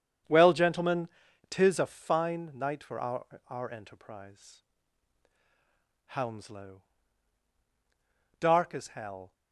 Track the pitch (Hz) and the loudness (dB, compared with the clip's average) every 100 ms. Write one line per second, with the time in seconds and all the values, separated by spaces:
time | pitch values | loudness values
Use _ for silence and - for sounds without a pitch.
0 | _ _ _ 156 175 165 175 165 170 175 | _ _ _ 8 8 8 2 2 0 0
1 | 170 _ _ _ _ - 190 175 139 - | -4 _ _ _ _ 2 2 4 -4 -4
2 | - 160 170 170 165 131 139 147 - 117 | -2 0 0 -6 -10 -6 -6 -6 -10 -8
3 | 123 123 - - _ 123 123 117 101 104 | -6 -8 -10 -20 _ -10 -10 -12 -16 -20
4 | - 104 98 98 - - _ _ _ _ | -18 -18 -18 -20 -20 -20 _ _ _ _
5 | _ _ _ _ _ _ _ _ _ _ | _ _ _ _ _ _ _ _ _ _
6 | _ 143 123 110 - 104 98 95 _ _ | _ -6 -6 -8 -16 -18 -18 -20 _ _
7 | _ _ _ _ _ _ _ _ _ _ | _ _ _ _ _ _ _ _ _ _
8 | _ _ _ _ 165 165 175 139 - - | _ _ _ _ 2 2 2 -8 -10 -12
9 | 104 95 92 _ _ | -12 -12 -16 _ _